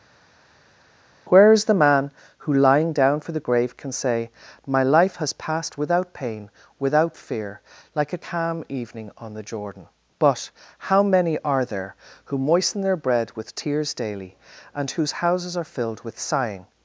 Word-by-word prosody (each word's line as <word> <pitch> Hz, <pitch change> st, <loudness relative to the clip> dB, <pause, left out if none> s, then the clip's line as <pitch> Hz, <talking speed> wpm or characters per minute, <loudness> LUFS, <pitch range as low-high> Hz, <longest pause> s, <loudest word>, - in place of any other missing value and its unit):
Where 200 Hz, +4 st, +10 dB
is 215 Hz, -1 st, +5 dB
the 215 Hz, -, +4 dB
man 145 Hz, -5 st, +4 dB, 0.3 s
who 150 Hz, -, -3 dB
lying 140 Hz, +4 st, +5 dB
down 140 Hz, +1 st, +3 dB
for 165 Hz, +2 st, -10 dB
the 155 Hz, -, -2 dB
grave, 125 Hz, -3 st, 0 dB
can 135 Hz, -, -10 dB
say: 115 Hz, -3 st, -2 dB, 0.4 s
My 135 Hz, -1 st, +2 dB
life 165 Hz, +8 st, +4 dB
has 155 Hz, -5 st, -3 dB
passed 160 Hz, +1 st, -5 dB
without 175 Hz, +5 st, -1 dB
pain, 110 Hz, -6 st, -8 dB, 0.3 s
without 150 Hz, +4 st, +1 dB
fear, 105 Hz, -2 st, -8 dB, 0.3 s
like 150 Hz, +2 st, -2 dB
a 175 Hz, -, -7 dB
calm 165 Hz, -1 st, -4 dB
evening 115 Hz, -5 st, -8 dB
on 110 Hz, -2 st, -13 dB
the 110 Hz, -, -9 dB
Jordan. 105 Hz, -2 st, -10 dB, 0.3 s
"But -, -, +2 dB, 0.3 s
how 195 Hz, +1 st, +3 dB
many 180 Hz, -5 st, +2 dB
are 135 Hz, -4 st, 0 dB
there 95 Hz, -4 st, -7 dB, 0.3 s
who 140 Hz, -, -4 dB
moisten 170 Hz, +8 st, +1 dB
their 190 Hz, -1 st, +1 dB
bread 125 Hz, -7 st, -1 dB
with 110 Hz, -1 st, -11 dB
tears 150 Hz, 0 st, -2 dB
daily, 95 Hz, -3 st, -8 dB, 0.3 s
and 140 Hz, -2 st, -4 dB
whose 155 Hz, -2 st, -2 dB
houses 175 Hz, 0 st, -1 dB
are 170 Hz, -, -2 dB
filled 115 Hz, -7 st, -6 dB
with 115 Hz, -1 st, -11 dB
sighing. 100 Hz, -8 st, -3 dB
140 Hz, 165 wpm, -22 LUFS, 115-165 Hz, 0.4 s, Where